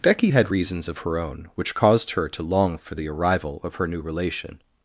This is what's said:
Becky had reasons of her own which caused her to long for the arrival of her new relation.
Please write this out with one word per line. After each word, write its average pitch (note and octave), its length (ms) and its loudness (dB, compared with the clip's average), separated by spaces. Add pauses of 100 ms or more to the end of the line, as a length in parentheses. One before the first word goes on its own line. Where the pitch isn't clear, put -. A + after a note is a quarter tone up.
Becky G#3+ 300 4
had A#2+ 240 4
reasons F2+ 360 0
of E2 120 -8
her E2 180 -4
own D#2+ 380 -6
which - 180 -4
caused - 380 4
her D#2+ 180 -2
to - 140 -8
long F2+ 340 2
for - 160 -14
the D#2 160 -6
arrival D#2+ 540 0
of F2 120 -8
her F2+ 120 -2
new E2+ 140 -4
relation. E2 580 -6 (240)